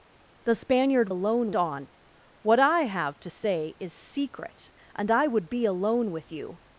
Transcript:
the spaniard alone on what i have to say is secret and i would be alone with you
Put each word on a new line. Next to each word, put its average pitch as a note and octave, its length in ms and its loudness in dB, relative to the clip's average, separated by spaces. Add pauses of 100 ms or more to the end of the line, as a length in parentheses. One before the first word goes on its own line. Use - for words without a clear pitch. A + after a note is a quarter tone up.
(440)
the A#3 100 2
spaniard B3+ 540 2
alone G#3 480 0
on D#3 320 -2 (560)
what A3+ 160 6
i D#4 220 4
have F3+ 400 -2
to E3+ 100 -10
say E3 500 -2
is F3 140 -10
secret - 760 -8 (240)
and G#3 160 -2
i C4 160 4
would A3 240 0
be A#3+ 160 0
alone G#3 440 0
with D#3+ 220 -8
you D3+ 260 -10 (200)